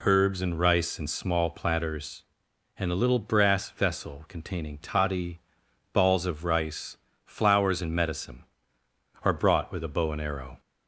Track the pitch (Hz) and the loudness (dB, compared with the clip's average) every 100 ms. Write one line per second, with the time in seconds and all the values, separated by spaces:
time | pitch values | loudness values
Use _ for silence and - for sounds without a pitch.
0 | 104 98 98 92 92 82 87 87 85 - | 6 4 4 0 -2 2 4 4 0 -6
1 | 80 - 92 87 85 - 87 82 80 78 | -6 -4 0 0 0 0 -2 0 -2 -6
2 | - - _ _ _ _ _ - 90 90 | -10 -16 _ _ _ _ _ -6 -2 0
3 | 123 123 104 107 101 98 - - 95 82 | 2 0 2 2 4 2 -4 -2 -2 -2
4 | 80 71 78 85 - 90 76 73 - 95 | -10 -14 -12 -12 -6 -6 -6 -10 -4 0
5 | 95 92 87 85 _ _ _ _ _ 104 | 0 -2 -4 -10 _ _ _ _ _ 2
6 | 92 92 90 76 85 82 80 76 - - | 4 4 0 -4 0 0 -2 -8 -14 -18
7 | _ _ _ - 107 101 98 90 85 85 | _ _ _ 0 2 4 2 0 -2 0
8 | 82 78 - - - _ _ _ _ _ | 0 -2 -10 -16 -20 _ _ _ _ _
9 | _ _ 98 80 101 82 - 90 78 80 | _ _ 0 2 4 2 0 -8 -4 -2
10 | 80 76 76 71 65 67 _ _ | -2 -2 -4 -6 -10 -14 _ _